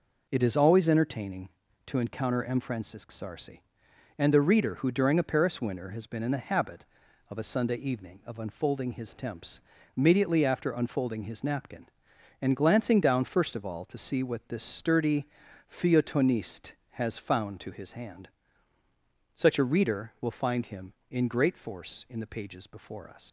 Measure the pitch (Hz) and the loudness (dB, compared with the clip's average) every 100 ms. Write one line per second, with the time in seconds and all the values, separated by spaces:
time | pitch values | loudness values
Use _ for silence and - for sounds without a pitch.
0 | _ _ _ 131 123 147 151 185 165 156 | _ _ _ 2 2 6 6 6 6 4
1 | 156 - 98 92 92 _ _ _ - 131 | 4 -2 -8 -8 -12 _ _ _ -6 -2
2 | 117 - 127 123 120 127 - 113 107 110 | -2 -2 -2 -2 -2 -4 -4 -8 -8 -10
3 | - - 98 85 - - _ _ _ _ | -12 -10 -10 -12 -14 -18 _ _ _ _
4 | _ - 143 147 143 220 131 90 131 120 | _ 0 4 6 6 4 4 -2 -2 2
5 | 135 160 - 151 175 - 113 92 92 107 | 2 2 2 0 0 -2 -4 -6 -8 -10
6 | - 113 120 135 - 190 - 87 - _ | -8 -6 -4 -4 -2 -2 -2 -10 -20 _
7 | _ _ _ 104 110 131 120 120 139 117 | _ _ _ -8 -4 -2 -2 -2 -4 -6
8 | 90 92 - 113 110 - 151 139 123 117 | -8 -16 -14 -10 -10 -4 -2 -2 -4 -6
9 | 113 - 123 87 - - _ _ _ - | -12 -8 -10 -10 -14 -18 _ _ _ 2
10 | 147 190 180 165 139 131 135 120 120 - | 6 6 4 2 2 0 -4 -2 -2 -2
11 | 123 110 104 113 147 143 - - - _ | -4 -6 -8 -6 -4 -4 -8 -18 -18 _
12 | _ _ _ _ 131 135 151 214 - 220 | _ _ _ _ 0 4 6 4 6 4
13 | 143 127 123 - - 113 98 85 92 - | 6 2 0 0 0 -4 -8 -8 -10 -8
14 | - 131 127 117 _ 117 - - - 165 | -4 -4 -4 -6 _ -8 -6 -4 2 2
15 | 156 147 - _ - - _ - 175 160 | 4 0 -4 _ -20 -20 _ -2 4 4
16 | - 151 131 117 - - - _ _ - | 4 2 4 2 -2 -12 -14 _ _ -6
17 | 117 - - 127 104 98 - - 95 120 | -4 -4 -2 -2 -2 -8 -12 -12 -14 -12
18 | 117 85 95 _ _ _ _ _ _ _ | -14 -14 -20 _ _ _ _ _ _ _
19 | _ _ _ - 165 - 127 170 165 101 | _ _ _ 2 2 4 2 2 2 0
20 | 110 _ 120 - 123 123 117 98 92 _ | -8 _ -6 -2 -2 -2 -4 -10 -14 _
21 | _ 127 123 117 156 - - 92 - - | _ -2 -2 2 0 0 -14 -12 -12 -14
22 | - 117 107 117 101 92 - 107 - 107 | -10 -10 -8 -10 -10 -14 -16 -20 -14 -14
23 | 80 - - | -14 -16 -14